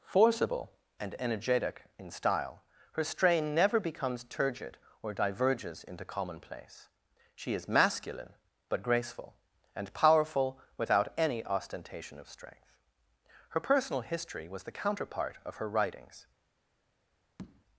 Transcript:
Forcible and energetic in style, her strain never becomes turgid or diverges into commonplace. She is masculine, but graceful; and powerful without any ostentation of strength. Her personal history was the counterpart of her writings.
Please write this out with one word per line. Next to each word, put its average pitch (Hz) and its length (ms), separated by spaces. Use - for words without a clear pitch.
Forcible 190 720
and 98 200
energetic 117 640
in 90 140
style, 78 520
her 160 100
strain 156 520
never 202 240
becomes 139 440
turgid - 540
or 107 120
diverges 104 720
into 90 200
commonplace. - 840
She - 180
is 95 140
masculine, 104 680
but 98 160
graceful; - 540
and 101 180
powerful 151 680
without 107 420
any 135 280
ostentation 92 760
of 71 100
strength. - 480
Her - 100
personal 247 420
history 87 480
was 92 140
the - 80
counterpart - 720
of - 120
her 110 120
writings. 101 560